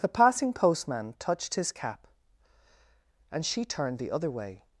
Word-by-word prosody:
The 195 - +3
passing 250 +4 +6
postman 145 - +1
touched 175 -1 -2
his 185 -3 0
cap, - - -8 1.2
and 155 +2 -3
she 235 +8 +1
turned 135 - -3
the 125 - -5
other 155 +1 -1
way. 105 -5 -9
160 Hz, 150 wpm, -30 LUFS, 125-195 Hz, 1.2 s, passing